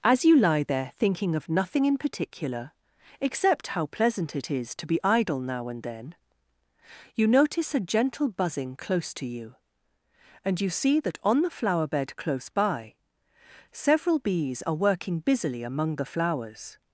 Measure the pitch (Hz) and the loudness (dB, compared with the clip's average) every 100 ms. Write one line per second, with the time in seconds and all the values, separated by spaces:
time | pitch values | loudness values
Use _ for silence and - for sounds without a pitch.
0 | 226 254 320 311 190 151 143 135 131 _ | 4 4 8 8 6 4 2 -2 -2 _
1 | 202 185 185 156 - 165 180 285 277 277 | 0 2 0 -2 0 -2 0 0 2 2
2 | 294 - - - 143 120 127 _ _ _ | -2 -4 -8 -6 -6 -6 -10 _ _ _
3 | - - 269 - 381 349 - 185 151 - | -20 -6 -6 0 2 0 -2 -4 -4 0
4 | 233 220 160 143 - 135 120 - 151 165 | 0 0 -4 -4 -4 -4 -4 -10 -2 0
5 | 190 233 196 135 127 127 120 120 117 113 | 2 2 0 -2 -4 -6 -6 -8 -10 -10
6 | 123 - _ _ _ _ _ _ - - | -14 -18 _ _ _ _ _ _ -20 -20
7 | - - 220 254 294 - 311 269 180 214 | -10 0 4 6 4 2 -2 -2 0 0
8 | 262 - 285 190 175 - 131 127 - 185 | 0 -2 -4 -2 -2 -2 -8 -8 -2 -2
9 | - - 127 120 113 - _ _ _ _ | -2 -8 -8 -8 -12 -18 _ _ _ _
10 | _ _ _ - 196 180 196 - 269 302 | _ _ _ -8 -4 0 -2 0 2 2
11 | 202 - 196 254 339 - 220 175 156 147 | 0 -2 0 2 0 -2 0 0 0 -2
12 | 135 - - 135 - - 208 135 110 _ | -4 -6 -4 -4 -2 0 0 -2 -8 _
13 | _ _ _ _ - - _ - - 311 | _ _ _ _ -20 -20 _ -4 2 2
14 | - 320 214 180 139 127 - 156 202 185 | 4 0 2 0 0 -2 -4 2 2 2
15 | - 170 269 269 147 123 120 139 160 143 | -2 -2 2 2 0 -4 -4 -2 -2 -2
16 | 139 165 170 151 113 110 - - _ | -4 -2 0 -2 -6 -12 -18 -20 _